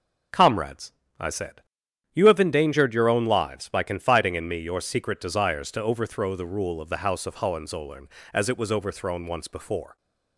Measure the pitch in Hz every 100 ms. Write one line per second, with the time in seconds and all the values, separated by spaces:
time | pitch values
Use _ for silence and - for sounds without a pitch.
0 | _ _ _ - 175 101 71 - - _
1 | _ _ 80 - - - _ _ _ _
2 | _ - 208 190 185 147 156 147 135 117
3 | 117 120 113 101 71 67 - 95 - 98
4 | - 120 95 87 82 85 82 90 - 123
5 | - 101 90 104 95 76 71 - 107 117
6 | 110 - 98 92 87 101 92 82 80 82
7 | 98 90 - - 104 82 78 85 71 69
8 | 71 - - 101 101 127 107 107 95 -
9 | 95 87 85 82 - 90 - 95 - -
10 | _ _ _